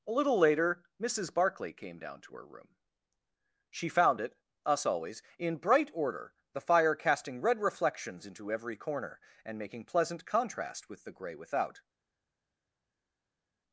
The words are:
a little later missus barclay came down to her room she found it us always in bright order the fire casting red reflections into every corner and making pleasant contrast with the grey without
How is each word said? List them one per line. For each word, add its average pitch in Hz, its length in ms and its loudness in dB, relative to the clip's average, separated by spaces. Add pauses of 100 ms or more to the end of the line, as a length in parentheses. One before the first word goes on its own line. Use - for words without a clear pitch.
a 208 40 -6
little 262 280 4
later 165 460 4 (120)
missus 208 320 -4
barclay 175 440 0
came 87 260 -14
down 73 220 -12
to - 120 -20
her 62 120 -14
room - 300 -20 (920)
she - 200 -6
found 151 300 6
it 127 160 -6 (300)
us 147 200 2
always 90 360 -2 (160)
in 165 200 -4
bright 262 360 2
order 117 400 -4 (200)
the - 140 -8
fire 160 280 4
casting 139 440 0
red 214 220 0
reflections 143 640 -2
into 101 260 -8
every 113 260 -4
corner 135 440 -6 (240)
and 110 140 -8
making 107 260 -10
pleasant 165 400 0
contrast - 640 -4
with 101 140 -14
the 107 80 -14
grey 87 240 -10
without 82 480 -4 (1900)